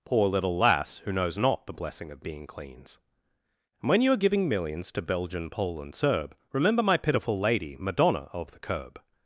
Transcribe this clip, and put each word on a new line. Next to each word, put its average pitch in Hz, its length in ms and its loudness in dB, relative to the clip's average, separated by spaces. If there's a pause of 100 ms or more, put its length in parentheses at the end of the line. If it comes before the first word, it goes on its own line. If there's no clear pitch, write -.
Poor 107 240 4
little 92 280 0
lass, 92 480 2
who 104 60 -4
knows 92 260 -2
not 113 300 0
The 80 60 -10
blessing 78 380 -8
of 69 120 -16
being 76 240 -10
cleans. 67 500 -14 (840)
And 120 80 -2
when 196 120 6
you 262 100 4
are 262 60 4
giving 196 320 2
millions 87 420 -2
To - 100 -2
Belgian, 87 480 -2
Pole 87 320 -4
and 73 140 -12
Serb, 90 400 0 (160)
Remember 214 320 2
my 190 140 4
pitiful 117 420 0
lady 95 400 0
Madonna 95 540 2
of 87 180 -6
the - 80 -20
Curb! 73 400 -6 (260)